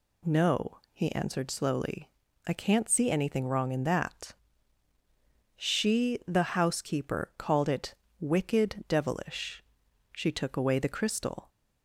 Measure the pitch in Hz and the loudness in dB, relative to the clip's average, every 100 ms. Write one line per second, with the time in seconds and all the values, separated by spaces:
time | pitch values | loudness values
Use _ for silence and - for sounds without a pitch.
0 | _ _ 170 151 170 135 - - _ - | _ _ 2 4 4 2 -2 -10 _ -4
1 | 165 - - - 131 - 139 131 - - | -2 -2 -4 -4 -6 -2 0 0 -2 -6
2 | - _ _ _ - 170 - 220 220 - | -12 _ _ _ -6 -4 2 2 2 0
3 | 240 151 143 135 127 131 131 131 135 175 | 2 0 0 -2 0 0 0 -2 0 0
4 | - - - - _ _ _ _ _ _ | 0 -8 -20 -20 _ _ _ _ _ _
5 | _ _ _ _ _ _ - - 214 226 | _ _ _ _ _ _ -4 0 2 2
6 | 247 240 - 180 170 185 170 - - 147 | 2 -2 0 0 2 2 2 0 -4 -6
7 | - 80 - - - 147 147 135 - - | -2 -4 -4 -8 2 2 4 0 -4 -14
8 | _ _ 147 175 - 226 214 202 - 156 | _ _ 0 0 2 2 2 -2 0 0
9 | 147 - - - - - _ _ _ _ | 0 -4 -6 -8 -8 -12 _ _ _ _
10 | _ - 170 - 135 - 131 131 139 - | _ -4 -2 -2 -4 0 2 2 0 -2
11 | 214 - - - - _ _ _ | -2 -2 -6 -8 -14 _ _ _